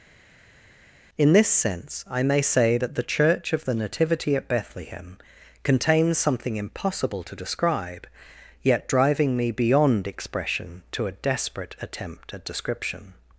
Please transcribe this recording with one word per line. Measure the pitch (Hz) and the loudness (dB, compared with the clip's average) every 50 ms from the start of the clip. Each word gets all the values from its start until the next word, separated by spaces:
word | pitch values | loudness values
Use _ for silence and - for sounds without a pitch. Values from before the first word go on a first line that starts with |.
| _ - - - _ _ _ _ - - _ - _ - - _ - - _ - _ - _ | _ -20 -20 -20 _ _ _ _ -20 -20 _ -20 _ -20 -20 _ -20 -20 _ -20 _ -16 _
In | - 151 147 165 | 4 6 8 8
this | 208 220 | 6 6
sense | - - - - 107 90 87 - - - - - - | 6 2 2 2 0 -2 -4 -8 -12 -12 -14 -10 -6
I | 131 127 | -2 0
may | 127 139 143 143 | 2 2 2 2
say | 139 - - 135 120 113 120 | 2 2 4 4 4 4 4
that | 120 123 120 143 | 2 0 -2 -2
the | 139 120 | -4 -4
Church | - - - 151 156 175 185 - - | -2 0 2 2 2 2 0 -2 -4
of | - - - | -4 -4 -2
the | - 120 | -2 -2
Nativity | 110 110 101 - - 160 156 165 156 - 151 143 | -2 -2 -4 -2 -2 0 0 0 -2 0 -2 -2
at | 135 - | -2 0
Bethlehem | _ 123 113 101 - - 92 82 - 92 92 90 90 95 _ - - - - - - _ _ _ | _ -2 -2 -2 -4 -12 -14 -12 -10 -12 -14 -12 -14 -18 _ -20 -20 -20 -20 -20 -20 _ _ _
contains | - 131 123 - 156 160 160 165 170 165 | 0 2 2 4 2 4 4 4 2 2
something | - - 151 131 117 - 131 110 | 2 2 0 0 0 -2 -4 -4
impossible | 107 104 101 _ - - 196 180 - - 107 104 95 87 | -4 -6 -8 _ -4 -4 -4 -2 -2 -4 -4 -4 -6 -8
to | - - | -10 -10
describe, | - - - - - - 170 156 110 90 87 90 87 - - - - - - - - - - - _ | -10 -8 -8 -4 0 0 0 0 0 -4 -8 -10 -14 -16 -20 -20 -20 -20 -20 -20 -20 -20 -20 -20 _
yet | _ 131 123 - - | _ 2 2 2 0
driving | - - 127 131 143 147 139 151 135 127 | 0 2 4 4 4 4 2 2 2 2
me | 123 120 120 | 2 0 0
beyond | 107 - 120 113 127 147 151 143 120 101 90 | 0 0 2 4 4 6 6 4 4 2 0
expression | 98 - - - - - 98 87 - - - 95 87 87 92 _ _ | -4 -8 -8 -12 -6 -6 -6 -4 -4 -6 -6 -8 -10 -14 -16 _ _
to | - - 113 | -6 -4 -4
a | 98 | -4
desperate | 92 _ - 135 131 123 - - - 98 90 - - - | -6 _ -2 -2 -2 -2 -4 -6 -6 -10 -10 -10 -10 -12
attempt | - - - - 101 87 80 - - - - | -10 -10 -8 -10 -8 -10 -10 -12 -14 -14 -14
at | 92 - | -12 -10
description. | - - - - - 120 - - - - 90 90 95 95 - _ _ _ | -10 -10 -6 -4 -6 -6 -4 -6 -10 -10 -10 -14 -18 -20 -20 _ _ _